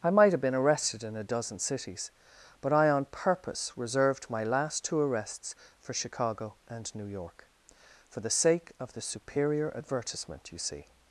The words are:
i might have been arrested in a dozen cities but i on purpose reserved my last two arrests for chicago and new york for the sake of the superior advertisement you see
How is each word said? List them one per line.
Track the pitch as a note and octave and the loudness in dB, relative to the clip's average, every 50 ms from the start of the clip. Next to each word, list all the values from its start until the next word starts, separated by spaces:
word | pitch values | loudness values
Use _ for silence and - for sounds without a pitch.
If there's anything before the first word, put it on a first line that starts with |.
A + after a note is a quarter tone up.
| - | 2
i | E3+ | 4
might | F#3+ G#3 G#3 G#3 | 6 8 8 8
have | F3 C#3 | 6 4
been | C3 C3 C3 | 2 0 2
arrested | C3 C3 D3 D3+ - - - - G#2+ A#2 | 4 6 4 4 4 2 -4 -4 -4 -8
in | A2 A2 | -8 -6
a | A2 G#2 | -8 -4
dozen | - A#2+ A#2+ A2+ - A2 F#2 | -2 -2 -2 -2 -4 -6 -6
cities | - - C#3 B2+ - G2 F2+ - - - _ _ _ - - - - - - _ | -4 -4 -4 -4 -6 -10 -10 -10 -10 -12 _ _ _ -20 -20 -20 -20 -20 -20 _
but | - C3+ D3 | 0 4 6
i | D3+ D#3 D3+ | 6 6 6
on | C#3+ C#3 C#3 | 4 4 0
purpose | - - - - F#3+ F3+ - - - - - - - - | -2 -8 0 2 2 2 2 -2 -8 -8 -6 -8 -8 -6
reserved | - A#2+ A2+ B2 C3+ C3+ C3+ C3+ - - - | -8 -8 -2 2 4 4 4 4 0 -6 -6
my | A#2 A2 A2 | -4 -4 0
last | A2 B2 C3+ D3+ D#3 - - - | 0 2 2 0 0 -4 -6 -4
two | - E3+ D#3 | -2 0 0
arrests | D3 C#3 B2 G#2+ G#2+ - - - - - - - - - _ _ | 2 2 0 -2 -2 -6 -12 -12 -12 -14 -16 -16 -20 -20 _ _
for | - - A#2+ | -12 -8 -6
chicago | - - B2 - - B2 A2+ A2 - A2 A2 - _ _ | -6 -6 -6 -2 -2 -2 -2 -2 -4 -8 -10 -12 _ _
and | - A#2 A#2 G#2+ - - | -14 -12 -10 -10 -10 -10
new | A2 G#2 | -10 -10
york | G2+ G2+ G2 F2 E2+ _ - - _ _ _ _ - _ _ - - - - _ _ | -8 -8 -8 -10 -12 _ -20 -20 _ _ _ _ -20 _ _ -20 -20 -20 -20 _ _
for | - A#3 | -12 -6
the | G3+ A3 | -4 -2
sake | - - - E3 E3 F3 - - - _ | 0 4 4 4 4 4 0 -10 -12 _
of | B2+ - - | -12 -12 -10
the | A2+ | -12
superior | - - - A2 _ - - C#3+ C#3+ D3 D3+ D3+ D3+ D3+ - | -10 -10 -10 -12 _ -4 -2 0 2 2 2 0 -2 -4 -6
advertisement | A#2 - - C3+ B2 A#2 - - - - - D2+ - _ - | -8 -6 -4 -4 -4 -4 -6 -10 -10 -10 -12 -12 -14 _ -16
you | E2 | -12
see | E2+ - - D2 D2 D2 _ _ _ _ _ | -8 -8 -8 -8 -10 -16 _ _ _ _ _